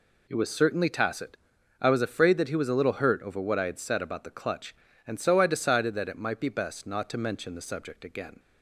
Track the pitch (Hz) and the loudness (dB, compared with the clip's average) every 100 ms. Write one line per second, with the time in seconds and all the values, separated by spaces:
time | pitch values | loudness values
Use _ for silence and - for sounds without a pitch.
0 | _ _ _ 117 104 - 151 175 170 - | _ _ _ -2 -2 2 2 4 -2 2
1 | 101 - - - _ _ _ _ 127 131 | 0 0 -12 -14 _ _ _ _ 2 4
2 | 120 - 165 175 135 156 127 127 139 - | 0 4 4 6 2 0 2 2 2 4
3 | 139 104 101 95 95 101 92 78 - 113 | 2 2 -2 -6 -2 0 0 -4 -4 -4
4 | 82 90 - - 120 92 - _ _ _ | -2 -8 -10 -8 -6 -6 -10 _ _ _
5 | - 110 - 185 180 156 - 120 113 104 | -12 -2 4 4 4 2 2 2 2 -2
6 | 92 92 110 113 139 113 87 - 98 101 | -6 -6 -6 -4 -4 -2 -4 -8 -6 -6
7 | - 123 113 98 - 87 - 90 - - | -4 -4 -4 -4 -8 -12 -8 -10 -10 -14
8 | 90 98 85 - _ _ | -12 -12 -12 -16 _ _